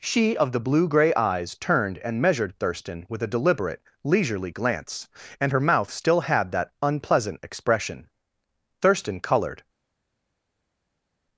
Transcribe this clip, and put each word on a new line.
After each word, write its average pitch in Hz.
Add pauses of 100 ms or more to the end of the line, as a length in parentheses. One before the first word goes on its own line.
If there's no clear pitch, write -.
She 226
of 135
the 123
blue 139
gray 151
eyes 92
turned 110
and 117
measured 120
Thurston 87
with 110
a 113
deliberate, 117 (200)
leisurely 123
glance, 98 (320)
and 139
her 135
mouth 139
still 165
had 107
that 90 (120)
unpleasant 143
expression. - (680)
Thurston 110
colored 101 (1700)